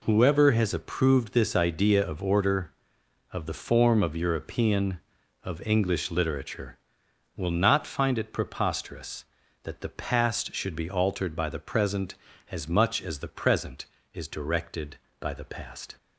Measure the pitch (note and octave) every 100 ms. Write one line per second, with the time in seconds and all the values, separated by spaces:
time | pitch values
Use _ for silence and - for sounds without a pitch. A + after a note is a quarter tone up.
0 | - G#2+ B2+ C#3+ D3 A#2 A2 E2+ - -
1 | C3 C3+ A2+ A#2+ G#2+ F#2+ E2+ D#2+ G#2 G2
2 | F#2 D#2 G2 G2+ G2 G2 E2 _ _ _
3 | _ _ _ F2+ D#2+ D#2 - A#2 A#2+ A2+
4 | E2+ E2 F2 E2 - - A2+ G2+ G2 F2+
5 | _ _ _ _ F2+ E2 G#2+ A2 F#2 E2+
6 | - E2+ D#2+ C#2+ - - C2+ - _ _
7 | _ _ _ - F2+ F2 G2 D3 - -
8 | C3+ A#2 G#2+ - G2+ - G2 F#2 - C#2
9 | - - - _ _ _ - - E2 -
10 | - A#2+ A#2 - - - G2 D#2+ E2 F#2+
11 | F#2+ - F2+ D#2 D#2 D#2+ - A2+ G#2 G2
12 | F#2+ - - - _ F2 D2+ F2 A#2 -
13 | F#2 D2 - - C3 G2 C#2 C2 - _
14 | _ F2+ D#2+ D#2 D2 E2 - E2 D2 -
15 | _ _ D2+ C#2 C#2 - C2+ - - -
16 | _